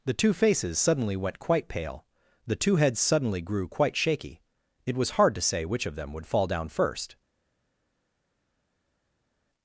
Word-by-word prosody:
The 130 Hz, -4 st, -2 dB
two 220 Hz, -1 st, +4 dB
faces 180 Hz, -, +2 dB
suddenly 120 Hz, -, +2 dB
went 95 Hz, 0 st, -5 dB
quite -, -, 0 dB
pale, -, -, -8 dB, 0.4 s
the -, -, -1 dB
two 200 Hz, -1 st, +2 dB
heads 140 Hz, -8 st, +3 dB
suddenly 120 Hz, -, +2 dB
grew 95 Hz, +1 st, -4 dB
quite -, -, 0 dB
shaky; -, -, -1 dB, 0.4 s
it 130 Hz, 0 st, -4 dB
was 125 Hz, -, -2 dB
hard 205 Hz, -2 st, +6 dB
to 90 Hz, -, -8 dB
say 85 Hz, -1 st, +1 dB
which 120 Hz, +8 st, -3 dB
of 75 Hz, -, -9 dB
them 75 Hz, -2 st, -9 dB
would 80 Hz, 0 st, -11 dB
fall -, -, +1 dB
down 80 Hz, -1 st, -4 dB
first. 75 Hz, -, -3 dB
110 Hz, 160 wpm, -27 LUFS, -, 0.4 s, hard